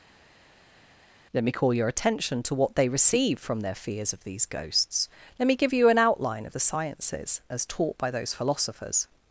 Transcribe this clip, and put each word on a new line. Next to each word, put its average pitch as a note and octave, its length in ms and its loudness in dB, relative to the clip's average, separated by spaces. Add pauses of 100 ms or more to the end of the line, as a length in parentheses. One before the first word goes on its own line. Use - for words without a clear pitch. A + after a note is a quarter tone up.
(1300)
Let B2 100 0
me A#2+ 80 2
call B2+ 220 2
your A#2 140 2
attention C#3 560 -2
to - 120 -2
what C3+ 200 2
they C3 140 4
receive F3 480 4
from A2+ 240 -4
their F#2+ 140 -4
fears G#2+ 380 -4
of G2 100 -14
these G2 220 -4
ghosts. - 640 -4 (300)
Let B3 100 2
me C4 80 4
give C4+ 180 0
you A#3+ 160 6
an A3+ 100 6
outline A#2 460 0
of - 100 -14
the - 60 -8
sciences - 800 -2 (100)
as B2 140 -4
taught - 320 -4
by B2+ 140 -2
those A#2 220 -6
philosophers. - 760 -2 (240)